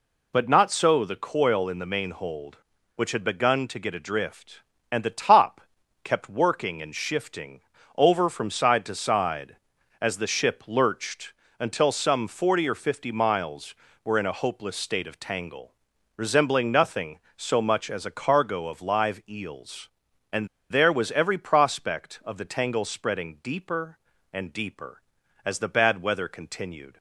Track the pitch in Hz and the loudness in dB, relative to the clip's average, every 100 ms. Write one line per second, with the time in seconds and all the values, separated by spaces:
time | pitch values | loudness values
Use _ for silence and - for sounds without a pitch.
0 | _ _ _ 127 120 147 196 - 165 156 | _ _ _ -2 6 6 6 4 4 4
1 | 95 98 - 151 135 104 92 90 90 98 | 2 -6 -4 2 2 2 0 -4 -4 -4
2 | 95 85 90 78 73 - _ _ _ - | -4 -6 -8 -8 -12 -18 _ _ _ -4
3 | 117 120 101 90 123 131 127 - 101 87 | -2 -2 -2 2 2 2 -2 -6 -8 -8
4 | 78 107 85 - - - _ _ _ 120 | -4 -4 -4 -8 -20 -20 _ _ _ -4
5 | 110 - - 208 107 _ _ _ _ _ | -4 -4 8 8 8 _ _ _ _ _
6 | - 120 - 101 175 - 98 82 76 76 | -4 -4 -2 0 0 2 -6 -6 -10 -8
7 | - 151 - - 71 67 _ _ _ - | -4 -6 -6 -14 -14 -18 _ _ _ 6
8 | 151 175 175 - 110 - 127 120 98 95 | 6 6 0 0 -6 0 2 2 0 -6
9 | - 107 90 76 71 - _ _ _ _ | 0 2 2 -4 -10 -20 _ _ _ _
10 | 113 98 107 - 135 - - 117 120 95 | -4 -2 -4 0 0 -2 -4 2 2 0
11 | - - - _ _ _ 120 - 147 - | -10 -12 -18 _ _ _ -8 2 0 2
12 | 156 131 107 - 180 180 151 113 151 135 | 0 0 -2 -2 0 0 0 -2 -4 -4
13 | 123 110 110 104 82 73 - - _ _ | -8 0 2 2 -2 -10 -16 -20 _ _
14 | - 110 98 87 127 - 104 - - 101 | -2 0 0 -2 -4 -4 -10 -8 -4 -4
15 | 80 73 - 95 85 69 62 _ _ _ | -6 -12 -8 -8 -8 -14 -18 _ _ _
16 | _ - 110 135 143 135 120 127 165 - | _ -8 2 2 4 0 2 2 2 -2
17 | 80 78 _ _ - 123 110 107 - 101 | -8 -14 _ _ 0 0 2 0 -2 -8
18 | 98 - - 143 117 95 82 78 90 104 | -8 -4 2 2 2 -4 -6 -6 -2 0
19 | 107 104 - 104 90 69 60 - - _ | 0 -4 -12 -12 -10 -12 -16 -18 -20 _
20 | _ _ _ 107 107 _ _ 131 160 143 | _ _ _ -6 -6 _ _ 2 4 2
21 | 110 143 170 190 - 151 143 - - 80 | 0 0 0 -2 2 4 4 0 -6 -6
22 | - - 123 95 95 - 123 117 104 - | -10 -14 -12 -10 -8 -4 -2 -2 -4 -4
23 | 117 95 85 76 120 175 - 165 160 160 | -4 -4 -6 -10 -10 -10 -6 -8 -8 _
24 | _ _ _ 95 90 110 104 - 64 - | _ _ _ -10 -8 -8 -8 -10 -18 -18
25 | _ _ _ _ 98 98 107 117 113 98 | _ _ _ _ -8 -4 -2 4 4 2
26 | 95 98 90 - 78 - 95 80 69 _ | -2 -4 -6 -10 -14 -10 -10 -10 -16 _